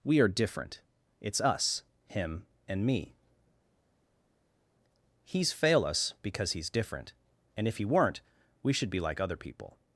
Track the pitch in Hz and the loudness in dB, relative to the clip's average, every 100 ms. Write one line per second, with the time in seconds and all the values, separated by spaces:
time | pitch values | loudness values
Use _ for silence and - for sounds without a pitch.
0 | 135 151 107 95 110 - - - _ _ | 4 6 6 4 0 -2 -10 -14 _ _
1 | _ _ 104 107 127 - - - _ _ | _ _ -6 0 0 2 -2 -4 _ _
2 | _ 104 82 82 - _ - 98 113 120 | _ -4 -4 -6 -12 _ -6 -2 0 0
3 | - - _ _ _ _ _ _ _ _ | -4 -16 _ _ _ _ _ _ _ _
4 | _ _ _ _ _ _ _ _ _ _ | _ _ _ _ _ _ _ _ _ _
5 | _ _ - 185 170 - 156 160 76 78 | _ _ -4 0 0 2 4 4 4 -2
6 | - - 104 - 95 85 78 113 107 69 | -4 -4 -6 -2 -2 -4 -2 -2 -2 -8
7 | - _ _ _ _ - 110 - 104 165 | -12 _ _ _ _ -2 -2 -2 0 2
8 | 117 - _ _ _ _ 131 135 107 92 | 2 0 _ _ _ _ -2 -2 -2 -2
9 | 80 78 95 80 73 - 50 _ _ | -2 -2 -4 -4 -10 -14 -18 _ _